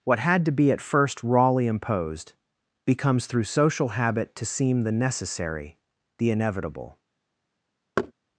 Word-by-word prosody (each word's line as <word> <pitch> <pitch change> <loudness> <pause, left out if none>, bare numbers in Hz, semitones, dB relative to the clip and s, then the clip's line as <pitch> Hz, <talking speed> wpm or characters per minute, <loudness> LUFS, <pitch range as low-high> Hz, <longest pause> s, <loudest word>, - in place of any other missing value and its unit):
What 125 -1 +3
had 175 +3 +3
to 160 - +2
be 145 -1 +4
at - - -1
first 140 -4 +1
rawly 125 +1 +4
imposed 95 -8 -4 0.5
becomes 130 -1 +1
through 120 -1 0
social 150 +4 +1
habit 115 0 -2
to 115 - -7
seem 130 +2 +1
the 110 -1 -1
necessary, 90 - -3 0.4
the 115 0 +1
inevitable. 105 -7 -4
120 Hz, 130 wpm, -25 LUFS, 110-130 Hz, 0.5 s, be